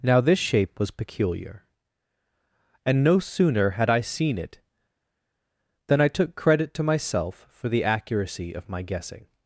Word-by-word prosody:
Now 125 0 +6
this 170 +9 +4
shape 100 - 0
was 105 -1 -1
peculiar; 100 -4 -6 1.2
and 135 +1 +4
no 170 +6 +6
sooner 145 - +1
had 115 +3 0
I 115 0 +4
seen 145 +4 -2
it, - - -11 1.3
than 140 0 +4
I 145 - +6
took 170 +2 -2
credit 155 -1 +2
to 160 - -2
myself 155 -2 -2
for 120 - -7
the 120 -1 0
accuracy 105 -5 -3
of 90 +3 -12
my 90 -1 -6
guessing. 90 -2 -9
120 Hz, 150 wpm, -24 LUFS, 100-155 Hz, 1.3 s, Now